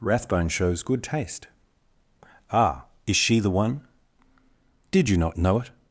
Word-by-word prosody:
Rathbone 115 -8 0
shows 90 0 -1
good 130 -2 -2
taste." 155 -4 -6 1.0
"Ah, - - +2 0.2
is - - +1
she 115 -1 +5
the 105 -2 +1
one?" 110 +9 -1 1.1
"Did 190 - +4
you 95 - +3
not 80 0 -1
know 95 +6 +2
it?" 120 -1 -11
105 Hz, 140 wpm, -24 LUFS, 90-120 Hz, 1.1 s, she